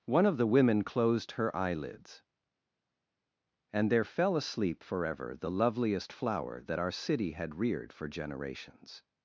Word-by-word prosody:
One 160 Hz, -, +5 dB
of 200 Hz, -7 st, +4 dB
the 120 Hz, -, +3 dB
women 115 Hz, -3 st, +6 dB
closed 115 Hz, 0 st, +1 dB
her 115 Hz, -2 st, -1 dB
eyelids; 90 Hz, -5 st, -5 dB, 1.5 s
and 105 Hz, +1 st, +2 dB
there 115 Hz, -2 st, +5 dB
fell 175 Hz, -, +1 dB
asleep 105 Hz, -, -2 dB
forever 85 Hz, -5 st, -4 dB
the 80 Hz, -, -5 dB
loveliest 110 Hz, 0 st, +1 dB
flower -, -, -4 dB
that -, -, -4 dB
our -, -, -1 dB
city -, -, -1 dB
had 80 Hz, -2 st, -7 dB
reared 115 Hz, +3 st, -2 dB
for 75 Hz, -, -8 dB
generations. 70 Hz, -3 st, -9 dB
105 Hz, 145 wpm, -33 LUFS, 85-120 Hz, 1.5 s, women